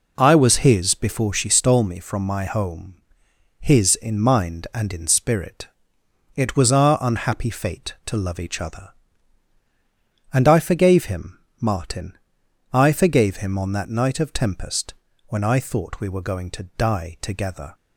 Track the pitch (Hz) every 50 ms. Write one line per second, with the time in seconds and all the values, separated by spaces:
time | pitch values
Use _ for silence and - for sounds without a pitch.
0 | _ _ _ - 131 139 165 156 131 120 - - - 143 117 92 87 95 - -
1 | - 107 - - 113 104 95 - - 104 - - - 127 127 123 110 92 87 90
2 | - - - 101 98 98 98 98 95 92 - 113 101 90 82 85 90 92 92 _
3 | _ _ _ _ _ _ _ _ _ _ _ _ - - 151 120 98 - - -
4 | - 113 110 101 107 127 131 110 90 85 85 82 82 - - 113 107 98 92 82
5 | 82 85 - - _ - 120 98 82 - _ _ - _ _ _ _ _ _ _
6 | _ _ _ _ _ _ _ - 135 120 - 139 131 120 127 139 143 147 151 -
7 | 127 123 117 - - - 110 - - 117 - - - 95 85 - _ - - _
8 | _ - - 107 92 90 85 92 87 85 - - 87 80 - - 98 - _ _
9 | _ _ _ _ _ _ _ _ _ _ _ _ _ _ _ _ _ _ _ _
10 | _ _ _ _ _ _ - 135 123 147 156 165 - - 180 156 180 185 180 165
11 | - - 95 82 82 87 - _ _ _ _ _ 117 110 101 87 - - - 92
12 | 85 92 - _ _ _ _ _ _ _ _ _ _ _ - 127 135 151 147 -
13 | 190 180 - 135 110 98 - - 104 95 98 98 95 98 98 101 95 - 110 113
14 | 127 135 135 - 160 143 _ - 131 107 87 - - - - - - - - _
15 | _ _ _ _ _ _ - 104 101 107 123 135 - - - 110 85 - - -
16 | 107 98 92 95 90 - 95 92 90 90 - - 95 90 _ - 117 113 110 90
17 | 82 82 80 _ - - 98 - 101 95 92 - 71 71 - _ _ _ _